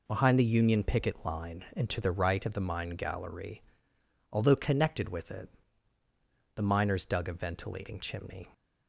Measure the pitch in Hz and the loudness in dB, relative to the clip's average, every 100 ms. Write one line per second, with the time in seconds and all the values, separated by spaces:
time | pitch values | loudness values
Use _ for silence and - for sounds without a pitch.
0 | - 110 131 131 117 113 113 107 - 117 | -6 2 4 6 4 4 4 4 2 0
1 | 110 - - 80 82 82 - - 120 - | 0 -4 -6 -6 -8 -12 -12 -6 -4 0
2 | 95 95 92 98 110 104 92 85 85 87 | -2 2 2 2 -2 -4 -4 -4 -6 -6
3 | 82 85 90 87 95 107 - _ _ _ | -6 -6 -8 -10 -10 -12 -18 _ _ _
4 | _ _ _ 107 120 - - 139 156 - | _ _ _ 2 4 4 4 2 2 0
5 | 95 87 - 95 - _ _ _ _ _ | -4 -6 -8 -12 -12 _ _ _ _ _
6 | _ _ _ _ _ - 101 101 104 95 | _ _ _ _ _ -2 2 4 4 2
7 | - 90 90 87 87 87 98 92 - 98 | 0 -2 -2 -6 -6 -6 -8 -10 -10 -10
8 | - 98 98 95 92 _ _ _ | -8 -8 -10 -14 -16 _ _ _